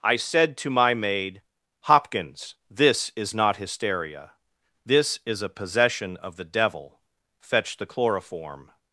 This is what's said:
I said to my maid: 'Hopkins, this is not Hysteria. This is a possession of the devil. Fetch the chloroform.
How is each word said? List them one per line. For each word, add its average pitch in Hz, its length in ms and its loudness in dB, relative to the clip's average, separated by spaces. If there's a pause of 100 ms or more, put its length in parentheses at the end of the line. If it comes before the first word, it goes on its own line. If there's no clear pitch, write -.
I 110 120 4
said 160 420 0
to 143 120 -6
my 123 240 4
maid: 98 480 -4 (400)
'Hopkins, 85 720 2 (160)
this 127 460 2
is 107 180 -6
not 107 240 2
Hysteria. 87 760 -6 (540)
This 143 400 2
is 104 160 -4
a 98 80 -6
possession 101 680 0
of 90 200 -14
the 92 80 -12
devil. 82 560 -4 (400)
Fetch - 380 -2
the 101 80 -8
chloroform. 82 840 -4 (220)